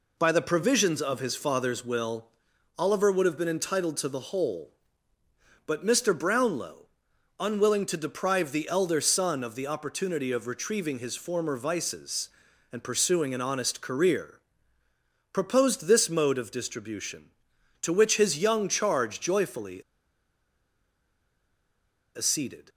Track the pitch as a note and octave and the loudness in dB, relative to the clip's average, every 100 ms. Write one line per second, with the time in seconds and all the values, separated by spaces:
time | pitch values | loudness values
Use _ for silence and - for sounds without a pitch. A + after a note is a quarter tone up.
0 | _ _ E3 E3 - F3 F#3 C4 F#3+ D3+ | _ _ 4 4 2 2 4 4 2 0
1 | C#3 B2+ B2+ - D3+ C3 B2 A2 A#2+ A#2+ | -2 -2 -4 -2 0 0 0 -4 -4 -2
2 | A2+ A2+ - _ _ _ _ - F3+ G#3 | -2 -6 -10 _ _ _ _ -2 0 4
3 | G3+ F#3 F#3 D3 E3+ D#3+ - F#3+ F3 C#3+ | 4 4 2 2 -2 -2 -2 0 0 -2
4 | C#3+ C3+ - G3 D3 F2 C#2+ _ _ _ | -4 -6 -6 -2 -2 -2 -10 _ _ _
5 | _ _ _ _ _ _ - D3+ G3 A#3 | _ _ _ _ _ _ -8 -2 2 2
6 | A3 D3+ E3+ A#3 B3 C#3 E2+ C#2+ - _ | 2 0 2 2 2 0 -8 -14 -20 _
7 | _ _ _ - G3 G#3 G#3 G#3 G3 E3 | _ _ _ -6 -4 2 4 2 -2 -4
8 | D3 - F#3 F#3+ D#3 D3+ D3+ F3+ F#3 D#3+ | -6 -4 0 0 0 -2 0 0 2 2
9 | - - F3+ C#3 A#2+ A2+ C3+ D3+ D3 - | 2 2 0 -2 -6 -6 -6 -6 -8 -6
10 | F#3+ D#3+ B2+ A#2+ A2+ A#2+ - G#3+ D#3 B2+ | -4 -2 -2 -2 -4 -8 -4 -2 -2 -4
11 | A#2+ - - F3 D#3+ C3 C#3 F3 - E2 | -8 -8 -4 -2 -2 -2 -2 -2 -4 -8
12 | C#2+ - - _ _ _ _ A#2+ - A#2+ | -8 -8 -8 _ _ _ _ -12 -6 -2
13 | - F3+ C#3 B2+ B2+ C3 A#2+ - - C3 | 2 2 0 -2 -2 -2 -4 -6 -6 2
14 | F#3 A#2+ D#2+ - _ _ _ _ _ _ | 2 2 -4 -20 _ _ _ _ _ _
15 | _ _ _ - F#3 B3+ C4+ G3+ D#3 A3+ | _ _ _ -4 2 4 4 2 4 4
16 | - E3 D3 B2+ A2 B2 - B2 G#2+ G2+ | 6 2 2 2 -4 -8 -8 -10 -8 -8
17 | - D#2+ D2+ _ _ _ _ _ - F3+ | -8 -12 -20 _ _ _ _ _ -2 4
18 | A3 - G#3 C#3+ G#3 A3 F#3+ - G#3 D3 | 4 6 2 4 2 2 0 0 2 2
19 | A2+ - - G3+ F#3 B2 G2 F#2 - _ | 0 -4 -2 0 0 -6 -10 -14 -18 _
20 | _ _ _ _ _ _ _ _ _ _ | _ _ _ _ _ _ _ _ _ _
21 | _ _ _ _ _ _ _ _ _ _ | _ _ _ _ _ _ _ _ _ _
22 | _ - - - B2 E2 - | _ -4 -2 0 -4 -8 -20